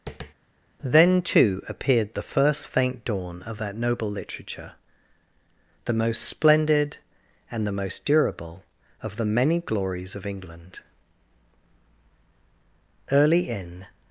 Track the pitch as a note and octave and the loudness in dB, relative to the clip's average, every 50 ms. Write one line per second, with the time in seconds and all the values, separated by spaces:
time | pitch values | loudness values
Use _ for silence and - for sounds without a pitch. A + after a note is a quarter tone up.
0 | _ - - - - - _ _ _ _ _ _ _ _ _ _ - B2+ B2+ D#3 | _ -14 -12 -12 -16 -18 _ _ _ _ _ _ _ _ _ _ -4 4 6 6
1 | E3+ F3+ F#3 F#3 F3 - - F3 B2+ G#2 F#2+ F#2 - - G#2 - - C#3 B2+ A#2 | 8 8 6 2 2 4 6 6 6 6 4 -2 -4 -10 -10 -4 2 2 4 4
2 | G#2+ G2+ _ G2 - - - C#3 C#3 D3 D3 - - - - C#3 B2+ B2+ B2 A#2 | 2 0 _ -8 -8 -2 0 2 2 2 2 0 -8 -2 0 0 0 0 -2 -4
3 | _ - G#2+ F#2+ F2+ F2+ F2 F2 - A2+ A2 G2 G#2+ G2+ G2+ A2+ A#2+ A#2+ A#2+ A#2 | _ -4 -4 -2 -4 -6 -8 -8 -8 -8 -6 -6 -6 -6 -4 -2 0 0 0 0
4 | A2+ G#2 G#2 G2+ F2+ - - - - - - - E2 - - _ _ _ _ _ | -2 -4 -4 -4 -6 -8 -12 -14 -12 -12 -12 -12 -12 -14 -16 _ _ _ _ _
5 | _ _ _ _ _ _ _ _ _ _ _ _ _ _ _ _ _ - A2+ A2+ | _ _ _ _ _ _ _ _ _ _ _ _ _ _ _ _ _ -2 0 0
6 | A2+ A#2 A2+ - - - - _ - D3+ D3+ D#3 D#3 D3+ D3+ D3 D3 D3 - - | 0 0 -2 -2 -6 -8 -6 _ 4 4 4 4 4 2 2 2 0 -2 -6 -18
7 | _ _ _ _ _ _ _ _ _ _ A#2+ A2+ G#2+ G#2 G2 G2 G2 F#2+ - - | _ _ _ _ _ _ _ _ _ _ -4 -2 -2 -2 -2 -2 -4 -4 -6 -6
8 | _ - D3 D#3 C#3 G#2+ F2+ - F2 E2 E2+ F#2 _ _ _ _ _ _ _ _ | _ 2 2 2 2 0 -2 -6 -12 -12 -12 -14 _ _ _ _ _ _ _ _
9 | - G#2+ F#2+ A2 A2+ G#2 G#2+ A#2 C3 D3+ E3+ E3+ E3 - A2 G2+ F#2+ F#2+ F#2 F2+ | -10 -8 -4 -2 -2 0 2 2 2 2 0 -2 -2 -2 -2 -2 -2 -2 -4 -6
10 | F#2 F#2+ - G2+ F#2 G2+ G2 G2 F#2 E2+ E2 E2 E2+ F#2 - - _ _ _ _ | -8 -8 -10 -8 -6 -6 -8 -8 -10 -12 -14 -16 -16 -18 -20 -20 _ _ _ _
11 | _ _ _ _ _ _ _ _ _ _ _ _ _ _ _ _ _ _ _ _ | _ _ _ _ _ _ _ _ _ _ _ _ _ _ _ _ _ _ _ _
12 | _ _ _ _ _ _ _ _ _ _ _ _ _ _ _ _ _ _ _ _ | _ _ _ _ _ _ _ _ _ _ _ _ _ _ _ _ _ _ _ _
13 | _ - C#3 C#3 D3 D3+ E3 F3 F3+ D3+ A#2 G2+ F2+ E2+ F2 F2+ G2+ - _ _ | _ 0 2 4 4 4 4 2 0 -2 -4 -6 -6 -8 -12 -14 -14 -16 _ _
14 | _ _ | _ _